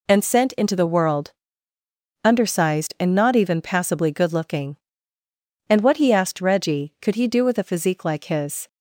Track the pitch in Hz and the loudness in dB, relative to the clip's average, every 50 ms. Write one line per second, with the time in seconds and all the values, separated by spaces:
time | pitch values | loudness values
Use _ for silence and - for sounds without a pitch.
0 | _ - 202 202 - - - 240 254 254 - - 208 202 196 180 175 170 165 175 | _ 2 2 2 2 2 2 2 2 2 -2 -2 -2 -2 0 0 0 2 2 0
1 | 165 160 147 147 151 - _ _ _ _ _ _ _ _ _ _ _ _ _ _ | 2 2 0 -2 -6 -10 _ _ _ _ _ _ _ _ _ _ _ _ _ _
2 | _ _ _ _ - 220 240 240 226 - - - 165 156 151 151 160 - - _ | _ _ _ _ 2 2 4 4 0 0 0 0 0 2 0 -2 -4 -6 -6 _
3 | 180 180 185 196 220 254 247 233 202 175 170 165 - - - 180 175 - 170 151 | -2 0 2 2 2 4 4 2 2 2 -2 -4 -4 -4 -4 -4 -2 -2 -2 0
4 | 170 156 147 - 180 165 165 165 160 - - 147 139 139 147 _ _ _ _ _ | -2 -2 0 0 -2 0 0 -4 -4 -4 -6 -6 -6 -8 -12 _ _ _ _ _
5 | _ _ _ _ _ _ _ _ _ _ _ _ _ _ 214 214 202 262 302 302 | _ _ _ _ _ _ _ _ _ _ _ _ _ _ 2 4 4 2 2 4
6 | 302 262 220 190 185 - - - 185 185 196 196 - 170 151 143 143 151 _ _ | 2 4 4 2 0 -2 -6 -4 0 0 0 0 0 -2 -4 -4 -4 -8 _ _
7 | - 220 196 220 247 233 - 240 247 254 240 - 190 - 190 170 - 190 185 _ | -4 -4 -2 0 -2 0 0 2 0 2 0 -2 -4 -4 -6 -2 -2 -2 -4 _
8 | - 170 156 147 - - 170 151 147 147 - - - _ _ _ | -4 -6 -6 -6 -6 -4 -4 -4 -4 -6 -8 -12 -12 _ _ _